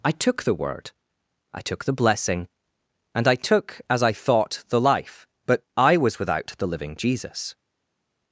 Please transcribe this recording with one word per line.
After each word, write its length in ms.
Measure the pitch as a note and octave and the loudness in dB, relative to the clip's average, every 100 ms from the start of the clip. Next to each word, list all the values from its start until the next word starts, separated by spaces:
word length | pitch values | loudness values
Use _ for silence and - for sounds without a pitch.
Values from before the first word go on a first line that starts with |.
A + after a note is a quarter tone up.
I 80 | D3 | -2
took 340 | - B3+ B3 | 0 -2 0
the 100 | - | -2
word, 380 | E2+ C#2+ - - _ _ _ _ _ _ | -2 -4 -6 -14 _ _ _ _ _ _
I 80 | - | -12
took 240 | - F#2 | -8 -6
the 160 | - C3 | -4 2
blessing, 480 | A2+ G2+ - F2 F2 _ _ _ _ _ _ | 2 2 -2 -4 -6 _ _ _ _ _ _
and 140 | A2+ A#2+ | 0 2
I 80 | B2+ | 0
took, 460 | - G#3+ - - - | 2 0 0 -20 -4
as 120 | B2 | 0
I 120 | A#2 | 0
thought, 500 | G#2 - A#2 - - _ | 0 2 2 2 -6 _
the 100 | A#2+ | 2
life, 480 | C3 A2 - - _ _ - | 2 2 -4 -20 _ _ -2
but 160 | B2 _ - | -2 _ 2
I 220 | C3+ F3 | 4 4
was 200 | B2 - | 2 0
without 360 | F2+ D#2 - - | -2 -2 -4 -6
the 100 | F#2+ | -6
living 280 | E2 D2+ D#2+ | -4 -8 -4
Jesus. 580 | A#2+ B2 - - - - _ _ _ _ _ _ _ | -2 -2 -6 -12 -12 -16 _ _ _ _ _ _ _